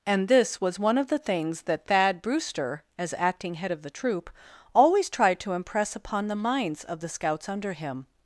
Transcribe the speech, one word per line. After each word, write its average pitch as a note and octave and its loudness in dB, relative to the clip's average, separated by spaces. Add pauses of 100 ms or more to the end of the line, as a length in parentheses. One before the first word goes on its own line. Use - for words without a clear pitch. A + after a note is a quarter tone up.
And G3 2
this B3 4
was F3+ -2
one G#3+ 2
of C4+ 0
the D4 0
things D#3+ -2
that D#3+ -2
Thad F#3+ 2
Brewster, D#3+ -4 (140)
as F3 -6
acting F3+ -2
head F3 -8
of D#3 -6
the C#3+ -12
troop, G#3 -4 (420)
always E4+ 6
tried F#3+ 4
to G3 -4
impress G3+ -2
upon G#3 -4
the G#3 -4
minds G#3+ -2
of E3 -10
the E3 -8
scouts D#3 -4
under G3 -6
him. C#3 -8 (180)